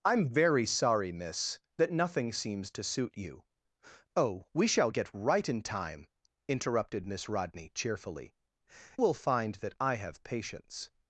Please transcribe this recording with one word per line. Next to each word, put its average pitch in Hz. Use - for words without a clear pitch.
'I'm 208
very 139
sorry, 104
miss, 85
that 165
nothing 160
seems 101
to 107
suit -
you' 87
'Oh, 104
we 175
shall 131
get 110
right 143
in 117
time!' 80
interrupted 117
Miss 98
Rodney 90
cheerfully. 90
'Will 214
find 113
that -
I 131
have 92
patience. -